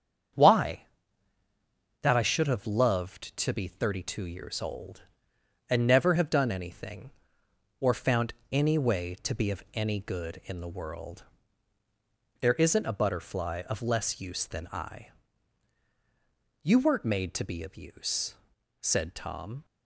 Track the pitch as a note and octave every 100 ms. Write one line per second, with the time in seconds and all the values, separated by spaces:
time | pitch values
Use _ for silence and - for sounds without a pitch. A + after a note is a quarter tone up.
0 | _ _ _ - D3 A3 D#2+ D2+ _ _
1 | _ _ _ _ _ _ _ _ _ _
2 | - A#2+ A2 - D3 A#2+ A2+ G#2 B2 F#2
3 | F2+ - - - - - F2+ - A2+ F#2+
4 | - - F2+ E2+ - - E2 B1+ - -
5 | - _ _ _ _ _ _ B2 A#2+ C3
6 | F3+ E3+ D#3+ D3 B2+ F#2+ F2+ - G#2 G2
7 | B2 - _ _ _ _ _ _ C3 A#2+
8 | - A#2+ A#2 - _ C3+ D3 D#3 B2 F#2+
9 | F2 F2+ - A#2 G#2 G2 - - G#2+ G#2
10 | - F#2 E2 - - F2 F2 F#2 D#2+ E2
11 | E2 F2 - _ _ _ _ _ _ _
12 | _ _ _ _ B2 B2 D#3+ G#3+ E3+ G#2+
13 | G#2 F2+ - F#2+ E2+ E2+ - G#2+ A#2 A#2
14 | - - F#2 - - E2 E2 F2+ D#2+ F#2+
15 | - _ _ _ _ _ _ _ _ _
16 | _ _ _ _ _ _ D3 B3 D4 C4+
17 | A2+ G2 F2+ - F#2+ F2 F2 - E2+ -
18 | - - - - _ _ _ _ - -
19 | D#2+ - - D#2+ F2+ C3+ - _